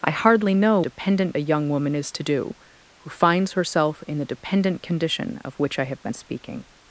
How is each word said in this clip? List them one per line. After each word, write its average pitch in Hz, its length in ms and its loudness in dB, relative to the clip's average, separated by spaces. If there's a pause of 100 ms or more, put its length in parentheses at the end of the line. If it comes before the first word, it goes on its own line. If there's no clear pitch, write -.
I - 80 2
hardly 208 440 4
know 208 260 4
dependent 190 560 0
a 151 80 0
young 151 280 0
woman 143 240 0
is 143 200 -4
to 151 100 -8
do, 143 320 -2 (440)
who 151 100 -18
finds 180 440 2
herself 156 540 0
in 151 100 -4
the 143 80 -2
dependent 190 560 -2
condition - 640 -4
of - 160 -12
which 147 180 0
I 139 60 -2
have 131 180 -6
been 110 120 -6
speaking. - 520 -10 (240)